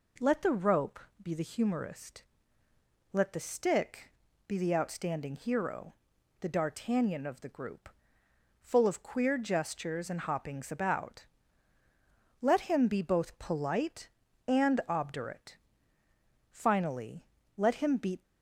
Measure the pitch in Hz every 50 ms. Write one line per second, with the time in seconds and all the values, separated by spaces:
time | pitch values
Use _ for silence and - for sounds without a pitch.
0 | _ _ _ - 240 269 302 294 - 381 269 190 170 208 190 151 139 - _ -
1 | - _ _ _ - 170 165 151 165 - - - 233 208 180 151 - - 165 -
2 | - - _ - _ _ _ _ _ _ _ _ _ _ _ _ _ _ _ _
3 | _ _ - 196 190 - - 165 - - - - - 370 330 214 - - - -
4 | - - _ _ _ _ _ _ _ - 202 185 185 175 175 165 147 - - -
5 | - 175 165 156 143 139 139 - - 240 247 240 180 - 62 60 - - - _
6 | _ _ _ _ _ _ _ _ - 175 143 175 156 151 - - - - 240 254
7 | 247 208 170 147 135 147 127 - - 135 - - 135 104 - - _ - _ _
8 | _ _ _ _ _ _ _ _ _ _ _ _ _ - - 247 233 202 165 -
9 | - - - 254 247 262 285 262 220 202 190 160 151 - - - - 170 160 165
10 | 170 - 180 170 - - 147 135 - 151 139 139 135 - 156 - 190 190 160 -
11 | - - _ - - _ _ _ _ _ _ _ _ _ _ _ _ _ _ _
12 | _ _ _ _ _ _ _ _ - 262 320 381 - - 349 285 254 202 202 196
13 | 180 - 185 170 165 - - _ - - 170 147 147 139 156 214 302 330 _ -
14 | - - _ _ _ _ _ _ _ - 254 262 277 277 269 240 - - 170 160
15 | 147 143 - 139 117 117 - - _ - - _ _ _ _ _ _ _ _ _
16 | _ _ _ _ _ _ _ _ _ _ _ - - 233 208 196 180 156 131 123
17 | 110 113 127 170 _ _ _ _ _ _ _ - 196 226 240 - 294 294 277 202
18 | - 190 185 - _ _ _ _